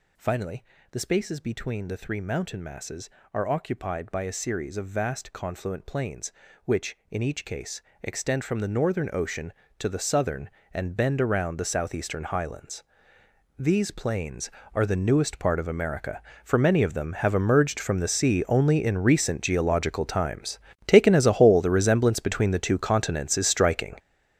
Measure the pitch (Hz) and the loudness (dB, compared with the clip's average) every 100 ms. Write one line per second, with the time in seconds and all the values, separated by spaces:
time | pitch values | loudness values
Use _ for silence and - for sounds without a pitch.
0 | _ _ - 120 92 101 _ _ _ 123 | _ _ -4 -2 -4 -10 _ _ _ -10
1 | - 185 - 151 120 113 131 110 95 117 | -2 -2 -2 -8 -8 -8 -6 -6 -6 -8
2 | - 107 92 139 185 101 82 69 - 82 | -6 -8 -4 -4 -4 -8 -10 -12 -12 -12
3 | - _ _ 110 101 156 - 120 95 85 | -14 _ _ -4 -2 -4 -4 -8 -4 -6
4 | 85 95 95 - 123 101 71 101 95 104 | -4 -6 -6 -6 -4 -4 -4 -8 -6 -4
5 | 110 131 - - 92 87 98 92 - 139 | -4 -6 -12 -10 -8 -6 -8 -8 -8 -6
6 | 120 64 - _ - - - 107 - - | -6 -8 -12 _ -20 -14 -2 -2 -2 -14
7 | _ 107 123 147 - 71 64 - _ _ | _ -4 -4 -4 -8 -10 -10 -14 _ _
8 | - - - 135 - 117 101 110 165 185 | -10 -6 -4 -4 -2 -4 -2 0 0 0
9 | 156 90 82 - 82 - _ _ 107 92 | -4 -2 -4 -6 -10 -14 _ _ -6 -4
10 | - 143 123 69 71 _ _ 90 92 90 | 0 0 0 -6 -12 _ _ -6 -4 -2
11 | 127 135 123 101 87 82 87 90 85 85 | 0 0 0 0 -2 -4 -2 -2 -4 -6
12 | - 78 80 92 82 - - - _ _ | -8 -10 -6 -4 -4 -10 -14 -16 _ _
13 | _ _ _ _ _ - 135 202 202 - | _ _ _ _ _ -4 0 2 0 -4
14 | 120 107 78 64 - - - - 107 92 | -4 -4 -6 -10 -12 -14 -8 -2 0 2
15 | 98 143 151 - 90 82 82 82 82 71 | 4 2 2 -2 0 0 -2 -4 -4 -6
16 | - - - - - 120 147 185 92 76 | -8 -10 -16 -20 0 4 4 4 2 0
17 | 76 90 104 101 101 135 143 - - 95 | -6 -2 0 2 4 4 4 -2 -2 -2
18 | 85 - 139 95 - 123 143 156 113 95 | 0 0 2 2 2 2 4 2 0 2
19 | 101 156 - 82 - 90 85 85 80 - | 4 4 2 -2 0 2 2 2 0 -4
20 | 78 98 78 50 - - - - - 196 | -2 -2 -2 -4 -10 -12 -16 -14 8 8
21 | - 175 123 - 120 90 87 95 101 117 | 8 6 6 8 8 8 6 4 4 4
22 | 120 110 - - 104 92 - 92 - 110 | 2 2 -4 0 0 0 0 0 2 0
23 | - 80 69 - 95 - 90 82 50 - | 0 -4 -2 0 0 4 4 4 -6 -14
24 | _ _ _ | _ _ _